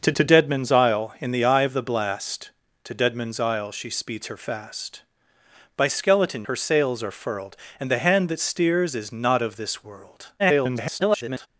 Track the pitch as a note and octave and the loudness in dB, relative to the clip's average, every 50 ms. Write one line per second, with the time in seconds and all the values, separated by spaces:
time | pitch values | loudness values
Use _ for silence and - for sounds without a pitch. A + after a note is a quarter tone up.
0 | - D#3 D3+ - D3+ C3+ E3 D#3+ D3+ C#3+ C#3+ C3+ B2+ A#2 C#3 B2+ B2+ A#2+ G#2+ G#2 | 2 2 2 2 6 8 8 8 8 4 -2 -2 2 4 6 6 6 6 4 2
1 | A2 A2 - - C#3+ B2 B2 B2 A#2 B2 C3+ C3+ C3+ C3+ B2+ C3+ A#2+ B2 A#2+ A2 | -2 -6 -10 -8 -6 -4 0 2 4 4 4 4 2 2 -2 -4 -4 -2 -2 -2
2 | G#2 G2+ G2 G2+ - - - - - - _ _ _ _ _ _ _ - A#2 - | -2 -2 -4 -6 -8 -10 -10 -12 -14 -20 _ _ _ _ _ _ _ -12 -2 0
3 | B2 B2 A2+ A#2+ A#2 A2+ A2 - A#2 A2+ A2+ G#2+ G#2 G#2+ G2+ - - A#2 - - | 0 0 0 -2 -6 -6 -4 -2 -2 -2 0 -2 -4 -6 -10 -12 -10 -8 -8 -8
4 | - - A#2 G#2+ - - A2+ - - - A#2 A2 G#2+ G#2+ - - - - - - | -8 -8 -10 -10 -8 -12 -12 -10 -8 -8 -8 -8 -10 -14 -14 -12 -12 -12 -14 -18
5 | _ _ _ _ _ _ _ _ _ _ _ - - _ _ - C#3 C#3+ - - | _ _ _ _ _ _ _ _ _ _ _ -20 -20 _ _ -2 0 0 0 -2
6 | - F#3+ F#3+ G3+ F#3+ - - A#2+ G#2 - B2+ - - - D#3+ D3+ C#3+ C3 B2 A2 | 4 4 4 4 4 0 -2 -10 -6 -6 -6 -6 -2 2 2 2 4 2 -2 -4
7 | A2 G2+ - - - B2 A2 G2+ G2 G2 - - - - - _ C#3 C3 C3 A#2 | -6 -8 -10 -8 -8 -6 -6 -6 -8 -12 -14 -20 -20 -20 -12 _ -2 -2 -2 0
8 | C3 F3 F#3+ G3 F#3 E3 E3 D#3+ - - - - F3 E3 E3+ F3+ F3+ E3 C3+ A#2 | 2 2 2 2 0 -2 -4 -4 -6 -6 -2 0 0 2 2 2 0 -2 -4 -6
9 | G#2+ G#2+ A#2 A2+ A#2+ B2 B2+ A#2+ A#2+ A2 G#2 A2 G#2+ G#2 - - _ G#2 G2+ G2 | -8 -8 -8 -2 0 2 2 2 0 -2 -4 -8 -8 -8 -8 -10 _ -20 -20 -20
10 | G2 - - _ - - _ _ G3+ F#3 D3 C#3+ C3 B2+ B2+ A#2 G#2+ A2+ - - | -20 -20 -20 _ -20 -20 _ _ 2 4 4 4 2 0 -2 -4 -6 -6 -4 -2
11 | F#3 G#3 G#3 - A#2+ A#2 C3 - - _ _ | 2 2 2 0 0 -8 -8 -10 -10 _ _